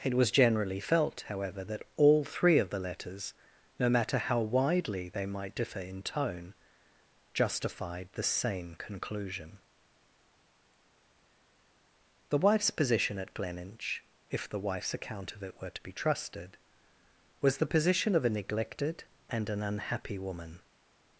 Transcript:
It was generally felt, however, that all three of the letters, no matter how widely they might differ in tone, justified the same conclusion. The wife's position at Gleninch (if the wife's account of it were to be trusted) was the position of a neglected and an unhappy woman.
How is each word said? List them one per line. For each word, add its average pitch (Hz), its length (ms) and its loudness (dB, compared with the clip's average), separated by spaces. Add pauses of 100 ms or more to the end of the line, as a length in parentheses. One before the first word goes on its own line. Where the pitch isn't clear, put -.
It 127 120 0
was 123 160 4
generally 107 480 4
felt, 151 480 0
however, 98 360 -4
that 104 200 -6 (120)
all 151 280 8
three 165 340 4
of 104 140 2
the 101 80 -2
letters, 92 540 -6 (460)
no 123 100 4
matter 123 280 2
how 120 240 2
widely 117 680 0
they 98 160 -4
might 98 300 -6
differ - 240 -4
in 95 220 -8
tone, 95 540 -4 (800)
justified 92 800 -2
the 110 100 -4
same 90 520 -2
conclusion. 98 840 -8 (2750)
The 143 100 2
wife's 208 320 4
position 117 480 2
at 95 140 -8
Gleninch 90 680 -6 (280)
(if - 200 -4
the 104 100 -4
wife's 95 340 -2
account 101 420 -8
of 101 80 -10
it 92 180 -10
were 92 80 -6
to - 140 -12
be 95 80 -10
trusted) - 680 -4 (840)
was 139 180 4
the - 80 2
position 175 500 2
of 139 100 4
a 117 40 6
neglected 110 760 -2 (260)
and 110 200 0
an 104 120 -2
unhappy 104 560 -4
woman. 87 440 -8 (580)